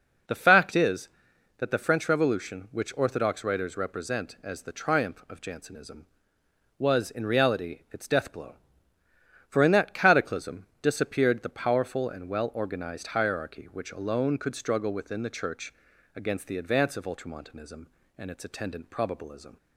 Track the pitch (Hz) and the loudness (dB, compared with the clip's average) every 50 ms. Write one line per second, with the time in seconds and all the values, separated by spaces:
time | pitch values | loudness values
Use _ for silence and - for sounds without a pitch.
0 | _ _ _ _ _ - 117 - - 175 185 196 175 - - 175 165 110 92 92 | _ _ _ _ _ -8 -8 2 6 8 8 8 6 4 2 4 4 4 2 -2
1 | - _ _ _ _ _ _ _ _ _ _ _ 127 110 - 113 - - 160 160 | -8 _ _ _ _ _ _ _ _ _ _ _ -4 -2 -2 0 2 2 2 2
2 | - - 160 151 160 143 113 92 - - 98 92 95 104 - 113 107 - - 143 | 4 0 2 4 4 4 4 0 -2 -8 -12 -12 -12 -8 -4 -4 -4 -4 0 0
3 | 135 123 - 120 113 107 98 - - 107 98 92 92 87 - 98 95 90 - 92 | 0 0 2 0 0 0 0 0 -2 0 0 0 -2 -4 -4 -4 -6 -4 -4 -8
4 | 85 - 123 117 90 - - - - 98 90 - - - - - - - 156 156 | -6 -4 -4 -4 -4 -8 -14 -14 -10 -10 -10 -8 -10 -14 -12 -6 -2 0 2 2
5 | 120 90 82 - - - - - - 95 87 80 - - - 78 71 - 76 76 | 2 -2 -6 -12 -16 -18 -16 -12 -10 -10 -10 -10 -14 -16 -16 -16 -16 -16 -16 -18
6 | 78 _ _ _ _ _ _ _ _ _ _ _ _ _ _ _ 135 139 135 123 | -20 _ _ _ _ _ _ _ _ _ _ _ _ _ _ _ 2 4 4 2
7 | 107 - - 120 110 107 117 127 135 131 107 92 90 85 85 - _ _ - - | 0 -2 -8 -6 -2 2 4 6 6 6 4 0 -4 -8 -10 -12 _ _ -16 -14
8 | - - 147 139 - - - 87 71 - - _ _ _ _ _ _ _ _ _ | -2 2 2 2 2 0 -12 -12 -14 -14 -16 _ _ _ _ _ _ _ _ _
9 | _ _ _ _ _ _ _ - _ _ - 143 143 160 190 208 - - _ - | _ _ _ _ _ _ _ -20 _ _ 4 6 6 8 8 6 4 2 _ 4
10 | - 190 175 143 - - - 87 - - - 95 - _ _ _ - 147 - - | 6 8 8 6 4 2 -6 -6 -6 -8 -10 -12 -14 _ _ _ 0 0 2 2
11 | 151 - - 139 135 123 120 117 - - _ - - 120 120 127 127 - - 135 | -4 -2 2 4 4 4 4 2 -2 -10 _ -2 0 2 2 2 0 0 -2 -4
12 | 131 123 90 92 90 90 101 104 117 117 - 117 107 95 95 90 87 85 85 80 | -4 -4 -6 -8 -8 -4 -2 -2 -2 -2 -2 -4 -4 -4 -4 -6 -6 -8 -8 -10
13 | - - - 117 110 104 98 85 78 78 - 78 - 87 92 95 90 - - 95 | -10 -4 0 0 2 2 0 -2 -4 -8 -12 -16 -18 -12 -12 -12 -10 -10 -10 -6
14 | 98 104 110 120 131 139 147 135 - 143 120 - - - 113 110 104 104 101 98 | -4 -2 0 0 0 0 0 -2 -4 -6 -6 -4 -2 0 0 0 0 -2 -4 -4
15 | - - 104 104 117 113 - - - 87 82 - - - _ _ _ _ _ _ | -6 -6 -6 -6 -6 -6 -6 -6 -6 -6 -6 -6 -12 -16 _ _ _ _ _ _
16 | _ _ _ 110 101 104 101 92 - - 98 90 85 90 117 135 143 139 - 110 | _ _ _ -6 -4 -4 -4 -4 -4 -6 -8 -8 -2 0 2 2 2 0 -2 -8
17 | 90 92 87 - - 87 80 76 76 - - 76 76 78 80 78 82 _ _ _ | -6 -8 -8 -8 -10 -12 -12 -12 -12 -14 -16 -18 -16 -14 -16 -16 -16 _ _ _
18 | _ _ _ - - 92 87 - - 87 - - 110 98 85 85 82 _ - - | _ _ _ -12 -12 -12 -10 -10 -12 -14 -8 -6 -6 -6 -6 -8 -12 _ -4 -4
19 | 117 95 87 - 85 76 71 69 - - - _ _ _ _ | -2 -2 -4 -8 -8 -14 -14 -16 -18 -20 -20 _ _ _ _